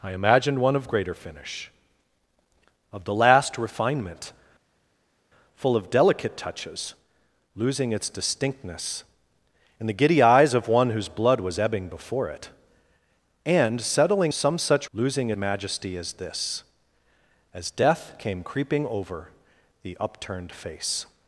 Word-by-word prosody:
I 95 -1 -8
imagined 125 +8 +4
one 130 +2 +3
of 135 -2 -2
greater 95 -8 -2
finish: - - -12 1.2
of 100 -3 -13
the 100 - -4
last 125 +4 +6
refinement: 115 - -4 1.2
full 130 -2 0
of 100 -6 -2
delicate - - +3
touches: - - -8 0.6
losing 125 +1 -1
its 105 - -3
distinctness, 115 - -4 0.8
in 110 - -7
the 110 -2 -3
giddy 150 +2 +5
eyes 125 +4 +8
of 120 -2 +1
one 120 +2 +4
whose 110 -4 -3
blood 120 +3 +2
was 90 0 -5
ebbing 105 -3 -1
before - - -5
it, - - -13 1.0
and 120 -9 +3
settling 155 - +3
some 145 +2 +1
such 145 -4 +1
losing 125 +1 -1
majesty 100 -1 -4
as 85 0 -7
this, - - -5 0.9
as - - -8
Death - - +1
came 90 -3 -6
creeping 145 +2 -2
over 100 -3 -8 0.5
the 90 -1 -12
upturned 100 -5 -8
face. - - -5
115 Hz, 125 wpm, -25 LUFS, 100-135 Hz, 1.2 s, eyes